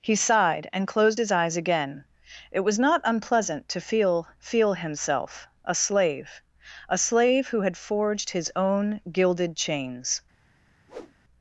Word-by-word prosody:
He 220 - +2
sighed 210 -5 +3
and 190 +1 -2
closed 220 +3 +3
his 230 -3 -1
eyes 170 -2 +2
again. 155 -5 -2 0.5
It 190 - -1
was 210 +2 +1
not 295 +5 +4
unpleasant 220 -7 0
to 180 - -3
feel 180 -4 0
feel 220 -4 +1
himself 160 -5 -4 0.2
a 180 - -2
slave, 200 +3 0 0.5
a - - +1
slave 250 +3 +3
who 225 -3 -1
had 185 -3 -2
forged 210 0 -2
his 175 -4 -3
own 200 +3 0
gilded 180 -1 +1
chains. 130 -6 -3
195 Hz, 135 wpm, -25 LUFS, 170-220 Hz, 0.5 s, not